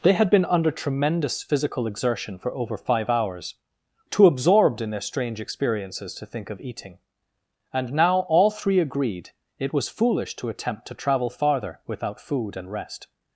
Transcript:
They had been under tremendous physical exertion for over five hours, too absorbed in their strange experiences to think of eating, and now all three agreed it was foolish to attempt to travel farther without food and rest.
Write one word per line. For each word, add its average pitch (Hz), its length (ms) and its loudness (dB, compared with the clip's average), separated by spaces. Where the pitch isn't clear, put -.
They 190 100 6
had 190 160 2
been 190 160 6
under 165 260 2
tremendous 147 720 -2
physical 135 420 0
exertion 110 540 -4
for 127 140 -4
over 113 240 -4
five 113 320 0
hours, 101 460 -2
too - 160 8
absorbed 151 560 4
in 110 80 -2
their 104 120 -4
strange 120 380 -4
experiences 104 760 -4
to - 100 -10
think 104 240 -10
of 98 100 -8
eating, 107 380 -12
and 131 220 -4
now 180 340 4
all 180 220 6
three 196 300 2
agreed 131 500 -2
it 135 140 -2
was 143 160 0
foolish 214 480 0
to 123 120 -4
attempt - 380 -6
to 117 80 -10
travel 127 340 0
farther 131 560 -2
without 107 340 -6
food 113 380 -4
and 92 140 -10
rest. - 360 -8